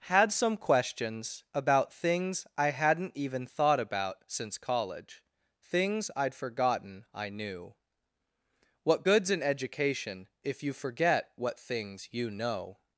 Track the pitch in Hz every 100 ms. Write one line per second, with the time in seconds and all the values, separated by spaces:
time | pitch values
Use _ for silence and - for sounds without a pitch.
0 | - 185 214 - 226 214 - 135 123 -
1 | 113 110 110 - _ 147 135 135 - -
2 | 170 175 185 185 - - 147 135 156 160
3 | 185 143 139 131 127 - 147 139 107 101
4 | 95 95 _ - 110 - - 123 98 82
5 | - - _ _ _ _ _ 175 196 214
6 | 208 - 135 - 131 120 127 113 98 95
7 | - - 104 101 107 92 87 - _ _
8 | _ _ _ _ _ _ _ _ - 160
9 | 185 214 185 180 143 135 127 - 143 135
10 | 110 92 92 _ 139 131 143 131 135 117
11 | 170 135 - - 120 - - 120 101 98
12 | - 117 117 101 117 104 92 98 _